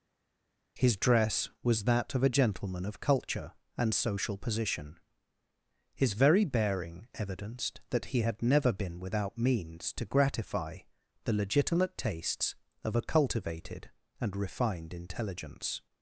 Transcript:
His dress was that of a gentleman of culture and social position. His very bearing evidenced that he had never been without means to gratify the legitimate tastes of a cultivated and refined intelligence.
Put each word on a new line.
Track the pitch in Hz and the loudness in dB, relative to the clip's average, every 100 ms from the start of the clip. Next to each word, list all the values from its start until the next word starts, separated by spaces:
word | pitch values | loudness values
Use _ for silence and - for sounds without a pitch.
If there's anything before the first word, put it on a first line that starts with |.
| _ _ _ _ _ _ _ - | _ _ _ _ _ _ _ 2
His | 127 107 | 2 4
dress | - 117 110 - - _ | 4 4 4 -2 -6 _
was | 120 110 104 | 0 2 2
that | 120 - | 0 0
of | 127 | 0
a | 131 | 2
gentleman | 123 120 98 98 90 95 | 4 2 2 -4 -2 -4
of | - | -2
culture | - 135 - - 78 _ _ - | 2 2 0 -8 -8 _ _ -2
and | 117 - | 0 0
social | 120 101 - 98 | -2 -2 -2 -4
position. | 120 107 107 - 73 80 _ _ _ _ _ _ _ _ _ - | -2 -2 -2 -4 -8 -14 _ _ _ _ _ _ _ _ _ -2
His | 127 | 0
very | 101 139 185 175 | 4 6 6 4
bearing | 120 107 95 85 85 110 - | 2 2 0 -4 -10 -14 -6
evidenced | 101 92 104 123 - - - | -4 -4 -6 -6 -8 -8 -2
that | - - | -2 0
he | 123 | 0
had | 113 107 | 0 0
never | 117 143 131 | 4 4 4
been | 98 90 87 | 0 -4 -4
without | 92 107 101 - | -4 -2 -2 0
means | 123 120 82 82 - | 2 2 -2 -10 -10
to | - 104 | -6 0
gratify | 135 139 - 90 98 78 85 - _ _ _ | 2 2 0 -4 -4 -4 -10 -18 _ _ _
the | - | -2
legitimate | 104 101 143 139 170 185 - | 0 2 2 2 2 0 0
tastes | 117 82 - - - - _ _ | -4 -4 -6 -4 -6 -8 _ _
of | - 113 | 0 0
a | |
cultivated | - 160 139 117 85 82 - - - _ _ _ | 2 2 2 0 -4 -8 -8 -10 -12 _ _ _
and | 113 101 | -4 -2
refined | 98 - 120 90 82 | -6 -2 -2 -2 -8
intelligence. | 87 87 - 107 90 73 - - - _ _ | -10 -8 -6 -4 -6 -10 -10 -8 -8 _ _